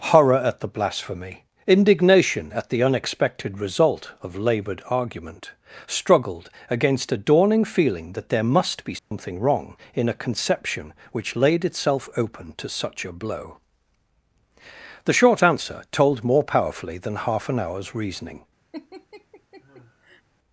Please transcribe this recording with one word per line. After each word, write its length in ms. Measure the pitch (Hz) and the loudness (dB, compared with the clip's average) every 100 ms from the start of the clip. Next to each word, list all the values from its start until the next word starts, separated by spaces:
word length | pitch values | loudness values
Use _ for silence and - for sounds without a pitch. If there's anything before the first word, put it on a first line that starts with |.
Horror 320 | - 160 139 131 | 6 6 6 4
at 220 | 123 - | 0 -4
the 80 | 101 | -10
blasphemy, 760 | 110 101 - - 90 92 - _ _ - | -4 -4 -4 -8 -12 -12 -18 _ _ 4
indignation 840 | 190 202 175 180 190 - 107 78 | 6 6 6 6 6 4 -4 -6
at 160 | 113 - | -8 -4
the 140 | 120 | 0
unexpected 760 | 131 127 - - 135 - 107 98 | 2 2 -4 -4 -4 -4 -10 -8
result 520 | 101 - 160 87 - - | -6 2 2 2 -12 -14
of 140 | 90 | -14
laboured 460 | 92 113 113 101 90 - | -4 -2 -2 -4 -10 -4
argument, 640 | 127 120 85 82 - - _ _ - | -4 -4 -10 -14 -16 -20 _ _ -20
struggled 640 | - - - 165 110 85 - - - | -8 -6 4 4 4 -10 -16 -20 -6
against 440 | 120 139 135 - | 0 2 0 -2
a 40 | 113 | -4
dawning 460 | 123 151 202 220 | 4 4 6 2
feeling 500 | 220 - 143 87 82 | 0 2 0 -2 -8
that 160 | 104 - | -12 -4
there 140 | 117 | -2
must 400 | 113 156 - - | 2 2 0 -8
be 120 | - | -10
something 440 | 95 _ 104 - 90 | -12 _ -12 -10 -4
wrong 380 | 123 120 71 - - | -2 -2 -4 -20 -10
in 160 | - 117 | -4 -4
a 80 | - | -2
conception 760 | - 110 - 180 - - 78 - - | -6 -4 -2 -2 -4 -8 -12 -20 -10
which 240 | 120 - | -10 -8
laid 280 | 117 139 170 | 2 2 2
itself 460 | 175 - 151 131 - - | -2 -2 -2 -2 -4 -4
open 380 | 113 - 82 - | -4 -6 -16 -14
to 100 | - | -10
such 380 | - 113 - | -8 -8 -8
a 80 | 95 | -12
blow; 460 | 87 110 82 69 - _ _ _ _ _ _ _ _ _ _ - - - - | -10 -8 -8 -10 -20 _ _ _ _ _ _ _ _ _ _ -20 -20 -20 -6
the 80 | - | -2
short 300 | - 247 214 | 4 4 6
answer 400 | 175 147 - - - | 4 4 -4 -12 -8
told 320 | - 143 131 | 2 2 2
more 200 | 120 139 | 2 2
powerfully 540 | - 131 82 - 87 87 | 2 0 0 -6 -10 -8
than 180 | 110 | -8
half 320 | 104 - 110 - | -6 -4 -4 -4
an 120 | 127 | -4
hour's 340 | 87 92 95 | -4 -8 -8
reasoning. 520 | 113 104 85 80 76 _ _ _ 311 _ 381 _ 427 _ 381 _ 392 _ 131 113 _ _ _ _ _ _ | -8 -8 -8 -12 -16 _ _ _ -20 _ -20 _ -20 _ -20 _ -20 _ -20 _ _ _ _ _ _ _